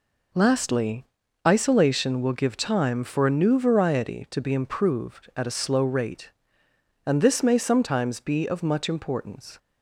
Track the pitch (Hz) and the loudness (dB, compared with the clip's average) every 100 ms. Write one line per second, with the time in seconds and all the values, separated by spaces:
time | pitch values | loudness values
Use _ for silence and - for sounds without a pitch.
0 | _ _ _ 175 214 262 - 120 110 113 | _ _ _ 0 2 2 0 -2 -2 -6
1 | _ _ _ _ 165 214 - 247 147 131 | _ _ _ _ 2 2 4 4 4 2
2 | 135 127 127 127 135 - - 214 135 120 | -2 -2 -2 0 -2 -2 -4 0 0 -2
3 | 123 - 135 143 190 262 247 220 180 139 | -4 0 2 4 2 4 4 2 2 0
4 | 117 - - - 131 135 127 - 196 123 | -2 -10 -8 -6 -4 -4 -4 -2 0 0
5 | 120 - - - 123 - - 135 131 131 | -6 -14 -14 -8 -6 -6 -2 0 0 -2
6 | 113 - - _ _ _ _ _ _ _ | -4 -10 -18 _ _ _ _ _ _ _
7 | - 143 226 - 247 240 - 247 240 131 | -2 4 4 4 2 2 2 0 2 -2
8 | 123 120 - 147 160 175 160 151 - 160 | -2 -6 -4 -4 -2 -4 -2 -2 -2 -6
9 | - 127 - - - - _ _ | -6 -8 -8 -16 -20 -20 _ _